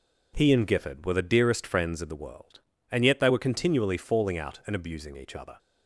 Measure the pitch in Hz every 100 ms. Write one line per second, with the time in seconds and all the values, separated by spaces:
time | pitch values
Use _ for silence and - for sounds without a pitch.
0 | _ _ _ - 147 131 104 95 76 69
1 | 90 90 87 117 120 113 - 92 85 82
2 | 80 78 69 - - - _ _ _ 120
3 | 123 139 127 123 135 117 180 143 101 90
4 | - 113 101 87 73 - - 101 85 80
5 | 73 69 65 - 64 - _ _